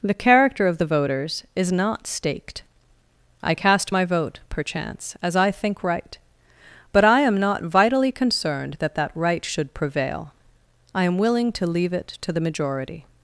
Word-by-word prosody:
The 205 0 +1
character 250 -3 +6
of 175 -3 0
the 175 - 0
voters 145 0 -1
is 185 0 0
not 195 +5 -1
staked. - - -5 0.8
I 165 - +2
cast 195 +3 +3
my 190 -1 +2
vote, 170 -4 -3
perchance, - - -7
as 175 +1 -2
I 190 +2 +4
think 200 0 -5
right; 175 -2 -4 0.7
but 200 +1 +6
I 235 +5 +7
am 230 -8 +3
not 200 -1 0
vitally 225 +10 +4
concerned 215 - -1
that 155 - -3
that 150 -2 -2
right 170 +1 -1
should 150 -4 -4
prevail. 140 -1 -4 0.6
I 185 -1 +1
am 175 0 +1
willing 235 +2 +1
to 180 - -3
leave 175 +1 -1
it 180 - -5
to 180 - -4
the 170 - -2
majority. 150 -2 -5
180 Hz, 170 wpm, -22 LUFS, 160-205 Hz, 0.8 s, I